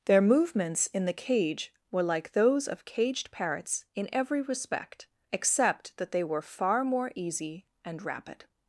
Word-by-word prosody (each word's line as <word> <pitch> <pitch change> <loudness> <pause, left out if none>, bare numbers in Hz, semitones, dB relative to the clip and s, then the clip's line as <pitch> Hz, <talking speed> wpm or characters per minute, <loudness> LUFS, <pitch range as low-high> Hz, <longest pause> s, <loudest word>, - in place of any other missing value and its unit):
Their 195 -1 +8
movements 215 - +4
in 195 -1 -2
the 180 - 0
cage 215 -12 -1 0.2
were 185 -1 +1
like 165 -2 -2
those 255 +7 +4
of - - -7
caged 250 +3 -1
parrots - - -3
in 200 0 -3
every 265 +2 0
respect, 260 0 -5 0.2
except - - +2
that 185 -1 -6
they 180 0 +1
were 155 -2 -2
far 200 +10 0
more 255 0 0
easy 165 +1 -5 0.2
and 165 -2 -9
rapid. - - -9
200 Hz, 160 wpm, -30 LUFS, 170-255 Hz, 0.2 s, Their